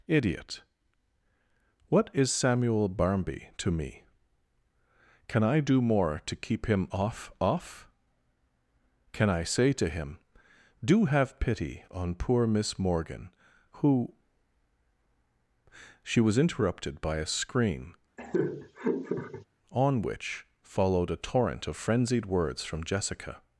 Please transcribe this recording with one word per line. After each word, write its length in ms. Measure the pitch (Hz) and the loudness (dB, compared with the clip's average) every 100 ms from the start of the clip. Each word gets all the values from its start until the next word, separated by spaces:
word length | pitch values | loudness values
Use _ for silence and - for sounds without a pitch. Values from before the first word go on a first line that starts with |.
| - | 2
Idiot! 560 | 156 110 - - - _ _ _ _ _ _ _ _ _ _ _ _ _ | 2 2 -2 -10 -16 _ _ _ _ _ _ _ _ _ _ _ _ _
What 200 | 170 220 | 2 2
is 220 | - 131 | 0 0
Samuel 560 | - 131 123 120 110 104 | 2 2 2 2 2 0
Barmby 640 | 95 90 98 87 - - - | 2 2 2 -2 -8 -12 -6
to 120 | 101 | -2
me? 340 | 82 67 - _ _ _ _ _ _ _ _ _ _ _ _ - | -2 -4 -10 _ _ _ _ _ _ _ _ _ _ _ _ -2
Can 160 | 117 | 2
I 160 | 110 156 | 4 2
do 200 | 135 131 | 4 4
more 440 | 120 107 85 76 | 4 4 2 -2
to 100 | - | -8
keep 300 | - - 113 | -10 -4 -4
him 240 | - 98 90 | 2 0 0
off 400 | 95 104 - - - | -2 -2 -4 -16 -2
off? 480 | 95 160 - - - _ _ _ _ _ _ _ _ _ _ _ _ | 0 0 -6 -20 -20 _ _ _ _ _ _ _ _ _ _ _ _
Can 180 | - 107 | 0 2
I 140 | 85 | 2
say 300 | 85 - 127 | -2 2 2
to 160 | 135 107 | 2 -2
him, 320 | 85 71 85 _ _ _ - _ _ | -2 -8 -12 _ _ _ -20 _ _
"Do 220 | 110 208 175 | 2 4 4
have 340 | 143 131 - | 2 0 -2
pity 420 | - 110 78 62 - | -2 -2 -4 -8 -12
on 240 | 92 87 | -6 -6
poor 320 | 87 - 123 117 | -4 0 2 4
Miss. 320 | 107 104 - | 2 0 -2
Morgan, 560 | 95 85 80 58 90 _ _ _ _ - | 0 0 -2 -12 -14 _ _ _ _ 0
who"' 320 | 147 131 117 _ _ _ _ _ _ _ _ _ _ _ _ _ _ _ _ - - - | 2 2 0 _ _ _ _ _ _ _ _ _ _ _ _ _ _ _ _ -20 -20 -18
She 160 | - 123 | 0 4
was 180 | 110 107 | 4 4
interrupted 640 | 165 - 98 - 82 71 | 2 2 -2 -2 -10 -6
by 160 | 80 78 | -4 -4
a 100 | 78 | -4
scream, 680 | - - 127 113 69 65 - _ - - - - - - - - - - - - - - _ _ | -6 -2 0 0 -2 -10 -20 _ -18 -4 -2 -2 -6 -14 -6 -4 -4 -4 -8 -8 -14 -18 _ _
on 300 | 120 139 131 | 0 0 0
which 440 | 71 52 - - - _ | -2 -6 -10 -12 -16 _
followed 480 | - - 95 92 87 | -8 0 2 2 0
a 120 | 85 | -4
torrent 440 | - 131 107 60 - | -2 0 0 -2 -8
of 100 | 76 | -6
frenzied 500 | - 117 120 123 104 | 0 0 2 0 0
words 360 | 92 78 64 | 0 0 -2
from 220 | - 80 | -8 -8
Jessica. 580 | 82 98 - - - - _ | -4 -4 -4 -8 -12 -16 _